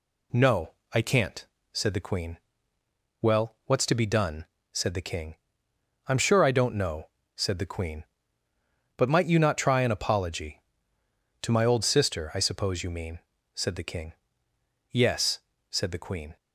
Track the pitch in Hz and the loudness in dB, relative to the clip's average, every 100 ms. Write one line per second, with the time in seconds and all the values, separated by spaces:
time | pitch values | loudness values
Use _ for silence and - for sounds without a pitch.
0 | _ _ _ 120 131 101 80 _ _ 117 | _ _ _ 4 4 2 -4 _ _ -2
1 | - 131 90 - - _ _ - 107 92 | 2 2 2 -6 -18 _ _ -4 -2 -2
2 | - 92 82 85 _ _ _ _ _ _ | -4 -6 -6 -12 _ _ _ _ _ _
3 | _ _ 113 110 113 _ - 135 - 120 | _ _ 2 2 0 _ -2 -2 0 0
4 | 110 110 90 78 - _ _ - 101 92 | 2 0 0 -6 -14 _ _ -6 -4 -4
5 | - 90 78 - _ _ _ _ _ _ | -6 -8 -8 -14 _ _ _ _ _ _
6 | - 131 - 202 147 127 123 104 90 78 | -2 0 4 6 6 4 0 0 -2 -4
7 | - _ _ - - 90 98 - 87 76 | -10 _ _ -6 -4 -2 -4 -4 -6 -8
8 | - _ _ _ _ _ _ _ _ - | -14 _ _ _ _ _ _ _ _ -2
9 | 127 160 175 165 156 - - 131 123 104 | 2 4 4 4 4 2 2 2 2 0
10 | - 107 90 - 78 - _ _ _ _ | 0 0 0 -6 -10 -12 _ _ _ _
11 | _ _ _ _ - 113 117 120 - 147 | _ _ _ _ 0 2 4 2 4 2
12 | 135 - 78 98 - 101 101 90 90 85 | 2 -2 -6 -2 -2 -2 -2 -2 -6 -6
13 | 82 82 _ _ _ - - 90 85 90 | -8 -12 _ _ _ -6 -6 -6 -8 -10
14 | 80 _ _ _ _ _ _ _ _ 123 | -10 _ _ _ _ _ _ _ _ 2
15 | 117 80 - - _ _ _ - 95 85 | 2 2 -4 -4 _ _ _ -6 -4 -6
16 | - 92 76 82 _ | -8 -10 -10 -18 _